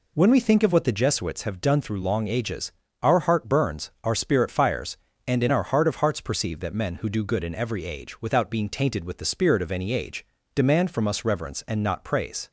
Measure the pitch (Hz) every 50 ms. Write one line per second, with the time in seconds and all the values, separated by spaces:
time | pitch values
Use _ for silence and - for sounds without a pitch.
0 | _ _ _ 147 175 214 262 262 - - 220 214 220 196 175 170 - 131 104 98
1 | 120 143 - - 95 82 76 - - 113 98 87 - 139 143 147 - - 107 98
2 | 90 92 101 110 110 98 110 127 113 - 90 - - - _ _ _ _ _ _
3 | - 127 165 180 - - 170 165 - 110 127 151 143 87 76 76 - - _ _
4 | - 117 113 - - - 143 131 117 - - - 143 113 78 60 - - - _
5 | _ _ _ _ _ - 123 120 120 120 139 113 92 - - 143 160 156 131 -
6 | - 151 147 - - - 107 - - 87 80 76 90 82 85 107 110 92 85 -
7 | - 107 101 110 107 98 117 98 85 85 80 90 120 110 113 95 80 85 78 69
8 | 64 - - _ - 113 - 123 107 - 113 110 104 98 - - 135 139 - 101
9 | 82 87 87 - 87 - - _ 185 170 127 95 87 78 92 90 92 101 123 110
10 | 69 - - - _ _ _ _ _ _ _ - 127 131 147 165 185 185 - -
11 | 107 104 101 - - 110 104 87 82 69 69 - - - 113 107 104 101 87 -
12 | _ - - 127 80 - - - - _